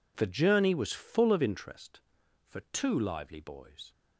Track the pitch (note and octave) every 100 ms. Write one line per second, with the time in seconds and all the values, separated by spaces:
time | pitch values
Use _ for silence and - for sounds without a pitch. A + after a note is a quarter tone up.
0 | _ - G#2 F#2 E3+ G#3 F#3+ E3+ G#2 -
1 | - - A#3 G3 A#2+ F#2+ - - - -
2 | _ _ _ _ _ - _ - C4+ F3
3 | G2+ D#2+ D2+ D#2 D2+ C#2 C2 D2 - _
4 | _